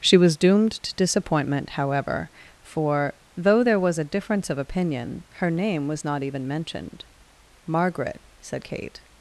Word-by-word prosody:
She 190 - +9
was 175 -3 +6
doomed 200 +7 +5
to - - -6
disappointment, 160 -7 0
however, 140 -1 -2 0.3
for 145 -3 -1 0.2
though 205 +6 +5
there 230 -4 +4
was 180 -3 +1
a 160 - 0
difference 200 +4 -3
of 155 - -2
opinion, 145 -1 -4
her 180 -2 -1
name 165 -4 -1
was 155 +1 -4
not 145 -2 -3
even 135 -1 -6
mentioned. 155 +3 -7 0.6
"Margaret!" 170 +2 -1 0.2
said - - -9
Kate. - - -10
165 Hz, 150 wpm, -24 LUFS, 145-185 Hz, 0.6 s, She